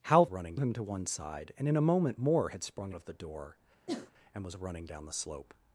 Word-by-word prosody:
Hal 165 +4 +10
running 90 - -8
him 130 -4 +2
to 115 - -5
one 100 -3 -5
side, 75 -2 -4
and 140 +1 -1
in 150 - +5
a 150 - +5
moment 155 - +4
more 150 +6 +4
had 95 -3 -7
sprung 100 +2 -7
of 85 0 -13
the - - -11
door, 80 -3 -12 0.8
and 100 - -8
was 90 - -9
running 90 -3 -8
down 75 -2 -12
the - - -14
slope. - - -5
100 Hz, 230 wpm, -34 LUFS, 85-140 Hz, 0.8 s, Hal